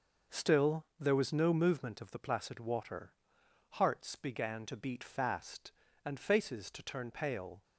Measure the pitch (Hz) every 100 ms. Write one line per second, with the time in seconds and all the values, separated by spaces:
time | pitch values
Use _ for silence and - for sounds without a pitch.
0 | _ _ _ - - 151 147 156 - _
1 | 139 139 131 151 165 165 175 160 120 101
2 | 104 - - 113 - 113 113 117 - 92
3 | - _ _ _ _ _ _ - 180 -
4 | - - 143 113 110 113 110 110 135 123
5 | - - 123 90 - - - _ _ _
6 | 147 139 - 208 - 113 95 - - 135
7 | 120 - 147 113 92 92 _